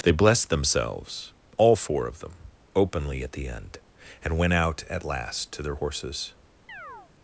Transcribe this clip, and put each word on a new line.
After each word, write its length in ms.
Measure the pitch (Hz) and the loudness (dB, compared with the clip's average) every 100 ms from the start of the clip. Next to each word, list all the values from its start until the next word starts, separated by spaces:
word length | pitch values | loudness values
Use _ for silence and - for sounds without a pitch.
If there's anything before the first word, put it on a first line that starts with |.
They 80 | 87 | 4
blessed 380 | 80 104 120 - | 6 6 6 0
themselves, 840 | 78 67 - 57 50 - - - _ _ - | 0 2 0 -2 -6 -10 -14 -14 _ _ 4
all 160 | 113 | 6
four 320 | 110 - 71 60 | 6 2 -2 -2
of 120 | - | -8
them, 160 | - - - _ _ | -16 -16 -20 _ _
openly 480 | 95 98 85 71 67 | 2 2 0 -4 -4
at 120 | 64 | -6
the 160 | - 65 | -8 -8
end, 300 | 57 50 - _ _ - - | -10 -14 -18 _ _ -20 -8
and 140 | 78 80 | -2 2
went 160 | 87 | 4
out 300 | 87 82 78 - | 4 2 -2 -8
at 140 | 90 | -8
last 480 | 76 69 58 - - | -4 -6 -6 -8 -8
to 80 | - | -6
their 140 | 73 | -6
horses. 640 | 71 73 - - - - - _ _ - 855 622 659 740 _ | -4 -4 -4 -8 -8 -10 -14 _ _ -20 -16 -16 -18 -20 _